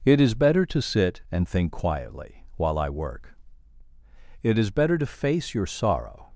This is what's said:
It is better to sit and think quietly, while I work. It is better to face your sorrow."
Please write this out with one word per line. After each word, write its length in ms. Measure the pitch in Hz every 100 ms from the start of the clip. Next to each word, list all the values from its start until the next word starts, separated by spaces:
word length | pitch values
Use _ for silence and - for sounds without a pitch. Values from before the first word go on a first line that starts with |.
It 160 | 131 143
is 140 | 135
better 320 | 110 147 175
to 160 | 185 156
sit 440 | - 110 92 - -
and 160 | 85 87
think 240 | 92 87
quietly, 720 | - 87 73 57 - 62 - - -
while 200 | 80 78
I 120 | 73
work. 460 | 71 76 - - - - - - - - - - - - -
It 160 | 117 110
is 120 | 104
better 260 | 120 156 170
to 100 | 143
face 480 | - 143 165 -
your 120 | 117 92
sorrow." 580 | - 110 71 55 - -